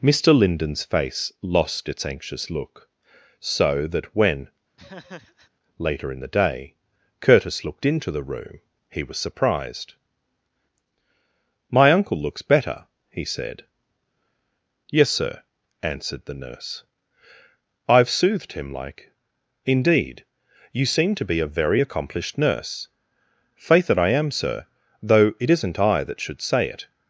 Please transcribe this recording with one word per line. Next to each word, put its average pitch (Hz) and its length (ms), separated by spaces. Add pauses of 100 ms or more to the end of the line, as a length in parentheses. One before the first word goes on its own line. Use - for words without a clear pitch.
Mister 147 300
Linden's 82 500
face - 480 (120)
lost 87 440
its - 200
anxious - 420
look - 400 (500)
so 71 480
that 82 280
when, 85 320 (1300)
later 76 340
in 65 80
the 64 80
day, 71 460 (480)
Curtis 107 420
looked - 220
into 147 260
the 73 100
room 65 380 (300)
he 82 120
was - 160
surprised. 76 760 (1800)
"My 135 200
uncle 165 300
looks 73 220
better," 135 420 (260)
he - 140
said. - 400 (1300)
"Yes, 143 180
sir," - 340 (400)
answered 71 440
the 69 140
nurse. - 440 (1040)
"I've 123 220
soothed 190 420
him 69 220
like." 67 380 (520)
"Indeed! 131 600 (480)
You 131 100
seem 175 300
to 110 160
be 82 100
a 76 180
very 85 220
accomplished - 580
nurse." 113 520 (680)
"Faith, 180 320
that 95 120
I 87 100
am, 143 240
sir, 58 340 (340)
though 107 380
it 120 120
isn't 101 280
I 98 240
that - 160
should - 220
say 107 280
it." - 180 (240)